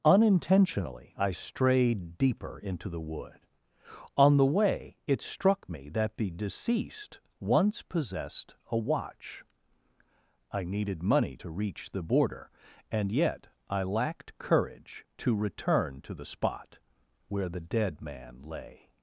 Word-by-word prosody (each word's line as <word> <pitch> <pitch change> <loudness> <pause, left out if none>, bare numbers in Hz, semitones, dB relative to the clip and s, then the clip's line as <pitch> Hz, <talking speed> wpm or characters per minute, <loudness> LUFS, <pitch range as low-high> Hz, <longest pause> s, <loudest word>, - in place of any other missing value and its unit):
"Unintentionally 185 - +5
I 100 0 +1
strayed 120 -4 +1
deeper 130 -3 0
into 95 0 -6
the 85 -1 -6
wood. 80 -1 -8 0.8
On 140 +1 +9
the 135 - +7
way, 195 +9 +1
it 140 -2 +1
struck 195 - +1
me 75 -5 -9
that 110 +6 -1
the 105 -5 -1
deceased 230 - -4 0.2
once 210 +3 +3
possessed 135 - -5
a 115 - 0
watch. 115 - -3 1.1
I 100 - -2
needed 95 -1 -3
money - - +3
to 85 - -11
reach 100 +3 -5
the 95 - -4
border 80 - +1 0.4
and 105 -2 -1
yet - - +1 0.2
I 100 -1 0
lacked 100 +4 -3
courage - - 0
to 120 - +1
return 100 -9 0
to - - -9
the - - -11
spot, - - -4 0.5
where 100 -3 -2
the 90 0 -6
dead 90 -1 -1
man 65 -4 -11
lay. 80 +1 -12
100 Hz, 130 wpm, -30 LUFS, 85-135 Hz, 1.1 s, On